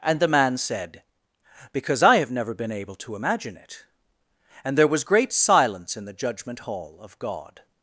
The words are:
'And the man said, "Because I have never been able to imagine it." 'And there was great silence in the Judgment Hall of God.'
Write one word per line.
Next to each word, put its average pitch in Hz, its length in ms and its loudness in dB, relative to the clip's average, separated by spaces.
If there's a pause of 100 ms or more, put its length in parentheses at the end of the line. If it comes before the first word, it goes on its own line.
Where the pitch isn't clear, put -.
'And 156 180 0
the 170 80 4
man 135 300 4
said, 95 460 -8 (680)
"Because 135 300 -2
I 220 160 8
have 135 140 -2
never 117 220 -4
been 113 180 -6
able 98 240 -10
to 110 200 -12
imagine 127 420 -6
it." - 280 -20 (760)
'And 135 140 0
there 156 100 8
was 143 160 0
great 226 320 2
silence 117 640 2
in 104 80 -12
the 101 80 -12
Judgment 120 480 -8
Hall 87 400 -10
of 104 180 -20
God.' 90 420 -10 (220)